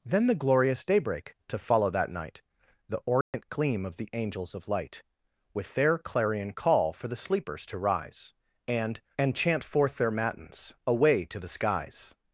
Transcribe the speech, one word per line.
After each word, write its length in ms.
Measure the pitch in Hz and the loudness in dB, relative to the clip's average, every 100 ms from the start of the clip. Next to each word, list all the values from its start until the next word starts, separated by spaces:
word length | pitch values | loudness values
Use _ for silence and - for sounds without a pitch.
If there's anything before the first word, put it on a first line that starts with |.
Then 220 | 117 185 | 0 2
the 160 | 247 190 | 2 2
glorious 420 | 135 131 131 127 | 4 6 4 0
daybreak, 520 | - 202 117 78 - _ - | 2 2 2 -4 -6 _ -8
to 120 | 104 | -8
follow 320 | - 113 101 | 2 4 4
that 180 | 92 87 | 2 -2
night, 320 | 87 80 - _ _ _ _ _ | -4 -8 -14 _ _ _ _ _
The 140 | 104 | -6
orient 440 | - 127 - 127 _ | 0 0 0 -6 _
gleam 360 | - 151 107 | -2 0 0
of 120 | 95 85 | -4 -8
the 120 | 110 | -8
angels 420 | 117 110 95 90 | -4 -4 -4 -8
of 120 | 98 - | -10 -4
light, 360 | 101 78 - _ _ _ _ _ | -4 -4 -14 _ _ _ _ _
With 220 | 104 95 | -8 -4
their 240 | - 147 165 | 0 2 2
clarion 540 | - 123 110 107 101 | 0 0 2 0 -4
call 380 | - 170 139 80 | -2 4 4 2
for 160 | - 117 | -4 -8
the 140 | 117 | -8
sleepers 460 | - 190 - 76 - | -2 -2 -2 -10 -8
to 100 | 95 | -2
rise. 560 | 101 90 76 - - _ _ _ - | 0 0 -2 -16 -18 _ _ _ -4
And 320 | 120 110 113 _ - | -2 -2 -6 _ 0
And 160 | 139 | 0
chant 280 | 123 170 156 | 2 0 0
forth 360 | - 151 139 - | 0 2 2 2
their 120 | 117 | 0
matins, 600 | 110 113 - 80 - - - - | 2 -2 -4 -14 -16 -16 -6 -2
away 380 | 120 151 120 85 | 4 4 4 0
to 140 | 101 | -8
the 100 | 87 | -8
skies. 680 | - 110 92 - - - _ _ | -2 0 0 -4 -12 -18 _ _